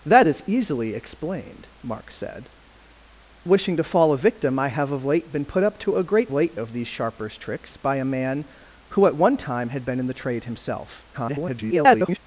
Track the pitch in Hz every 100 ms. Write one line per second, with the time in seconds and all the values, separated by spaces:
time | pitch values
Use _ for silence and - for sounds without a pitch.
0 | 151 240 185 139 - 240 220 131 113 110
1 | - - 156 180 110 - - - 120 113
2 | - - - - 131 - - - - _
3 | - - - - 175 190 - 165 156 180
4 | 160 139 185 - 139 135 135 131 139 139
5 | 135 160 165 143 143 190 202 - - 190
6 | 175 214 240 139 170 - 113 120 117 -
7 | 113 - 107 - - 107 - - 135 139
8 | 131 131 131 139 147 - - - _ -
9 | 196 147 196 277 - 123 120 135 123 127
10 | 127 127 135 117 123 113 - 107 - -
11 | - - 120 143 170 117 110 117 254 226
12 | 180 190